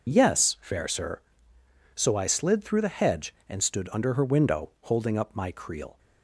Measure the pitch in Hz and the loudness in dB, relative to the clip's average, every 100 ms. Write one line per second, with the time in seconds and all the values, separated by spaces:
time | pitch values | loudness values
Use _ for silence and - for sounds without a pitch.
0 | - 180 247 80 - - - 87 80 - | 4 4 4 4 0 -2 -6 -6 -4 -6
1 | 82 85 _ _ _ _ _ _ _ - | -6 -8 _ _ _ _ _ _ _ -2
2 | - 104 95 - 165 214 - 214 214 - | 0 0 0 -2 2 0 2 0 0 0
3 | 175 82 - _ - 98 - 104 90 107 | 0 0 -8 _ -12 -4 -2 -2 -4 -2
4 | 127 127 131 143 143 76 76 _ - 117 | 0 0 2 4 4 2 -4 _ -2 0
5 | 113 110 107 - 92 - - 80 67 - | 0 -2 -2 -4 -6 -8 -12 -10 -12 -16
6 | _ _ | _ _